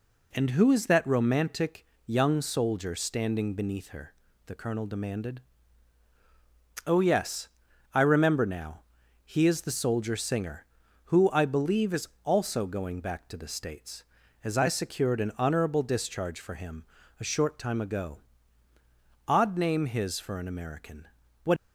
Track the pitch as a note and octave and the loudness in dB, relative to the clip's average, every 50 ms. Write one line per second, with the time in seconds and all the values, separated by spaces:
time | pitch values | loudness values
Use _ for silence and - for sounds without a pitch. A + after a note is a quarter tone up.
0 | _ _ _ _ _ _ - C3 C3+ C3 B2+ D#3 G#3+ C4 C#4 A3+ - - F3 E3 | _ _ _ _ _ _ -2 0 0 0 4 4 6 6 6 4 4 4 4 4
1 | - C#3 C3 B2 A#2 A#2+ B2+ C#3+ D#3+ D#3+ - - E3 D#3+ _ - _ _ _ _ | 4 4 2 4 4 4 2 2 0 -2 -2 -4 -4 -4 _ -14 _ _ _ _
2 | _ - A2+ B2 C3+ D3 D#3 D3+ C#3+ - - B2+ A#2+ A2+ A2 F#2+ F#2 F#2 E2+ - | _ -2 0 2 2 4 2 0 -2 -2 -2 0 0 0 0 -2 -4 -6 -6 -6
3 | - - - A#2 A2+ A2 A2 A2 G#2+ G#2 G2 G2+ G2+ G2 G2 F#2+ - - - D2 | -6 -6 -4 -2 -2 0 0 0 -2 -2 -2 -2 -2 -2 -4 -6 -8 -12 -14 -16
4 | C#2 - _ _ _ _ _ _ _ - - - - A#2 A2 A2 A2 G#2 G#2 G2+ | -16 -16 _ _ _ _ _ _ _ -16 -16 -10 -6 -6 -4 -4 -6 -6 -6 -6
5 | G2+ G2+ G2 G#2+ A2 B2 B2+ B2+ _ _ _ _ _ _ _ _ _ _ _ _ | -6 -4 -6 -6 -6 -8 -10 -10 _ _ _ _ _ _ _ _ _ _ _ _
6 | _ _ _ _ _ _ _ _ _ _ _ _ _ _ _ - _ D3+ E3+ F3+ | _ _ _ _ _ _ _ _ _ _ _ _ _ _ _ -10 _ 2 2 4
7 | F#3+ F3 D#3 G#2 - - - - - _ _ _ _ _ _ _ _ _ - C3+ | 4 4 4 2 2 -2 -8 -10 -12 _ _ _ _ _ _ _ _ _ 2 2
8 | C3+ C#3+ D3+ D3 D#3 D#3+ D#3 C3+ A#2+ G2 F2+ F2 D#2+ D#2 D#2 - _ _ _ _ | 4 6 6 6 6 4 4 2 0 0 -2 -6 -8 -10 -12 -16 _ _ _ _
9 | _ _ _ _ _ - - D3+ D#3+ E3+ E3+ D#3 - D3+ C3 - - B2+ A#2 A#2+ | _ _ _ _ _ -6 0 4 4 4 4 2 -4 -6 -6 -2 0 0 0 0
10 | A2 A2+ A2+ G#2 - - C3 A2+ F#2+ E2+ D2+ - _ _ _ _ _ _ _ _ | 0 -2 -4 -4 -2 -2 -2 -2 -2 -6 -10 -14 _ _ _ _ _ _ _ _
11 | _ - E3 F3 F#3+ F#3+ - D3+ D3+ C#3 C3 C#3+ C#3+ D#3 G3+ A3 A3 G3 F3+ D3+ | _ 4 4 6 6 6 4 2 2 2 2 0 0 2 0 0 0 0 -2 -4
12 | - - _ _ _ C#3+ F3 G#3 G3 - - A#2+ G#2 F2+ F#2+ G2+ F#2+ F2+ F2+ F2+ | -6 -8 _ _ _ 2 2 2 2 0 -2 -2 -4 -2 -4 -4 -4 -4 -6 -6
13 | F2 F#2+ F2 E2 _ _ - E2 D#2+ D#2+ - - - E2 D2+ - _ - - - | -6 -6 -8 -8 _ _ -14 -12 -12 -10 -10 -10 -8 -10 -12 -12 _ -16 -16 -16
14 | - _ _ _ _ _ _ _ - A2+ G#2 B2 C3+ F3 - - A#2+ - - - | -18 _ _ _ _ _ _ _ -8 -2 0 2 2 2 0 -2 -6 -6 0 0
15 | C#3+ B2+ B2 A2 G#2+ G#2+ - - B2+ C#3 D#3+ E3 E3 D#3 D3 D3+ C3+ B2 B2+ A2+ | 2 2 2 0 0 -4 0 0 0 2 4 2 2 2 0 -2 0 0 -2 -2
16 | - - - G#2 F#2+ F2 E2 - - - F2 E2 F2+ E2+ D#2+ D#2+ D#2 _ _ - | -2 -6 -6 -4 -6 -6 -6 -8 -12 -12 -10 -10 -10 -10 -10 -12 -14 _ _ -20
17 | - _ _ _ A2+ - - - D3+ D3+ - - - B2 A#2 A#2 G#2+ G2 G#2+ G2 | -20 _ _ _ -6 -4 2 2 2 0 0 -6 -6 -4 -2 -2 -2 -2 -4 -4
18 | F#2 E2 D2 - _ _ _ _ _ _ _ _ _ _ _ _ _ _ _ _ | -4 -6 -10 -16 _ _ _ _ _ _ _ _ _ _ _ _ _ _ _ _
19 | _ _ _ _ _ - C#3+ F3+ A3+ G#3+ F#3 F3 F3 E3 D#3+ D#3 D#3 C3 A2 A#2+ | _ _ _ _ _ 2 4 4 4 2 0 0 0 2 2 0 0 0 0 -2
20 | G2+ F#2 - - - - G2+ F#2 F2+ F2+ F2+ F2 E2+ D#2+ D#2 D#2 - - D#2+ D2+ | -2 -2 -4 -8 -8 -8 -8 -6 -6 -6 -6 -8 -8 -10 -12 -14 -16 -18 -18 -18
21 | D#2 - _ _ _ _ _ _ _ D#3+ F3 - _ _ | -20 -20 _ _ _ _ _ _ _ 0 0 0 _ _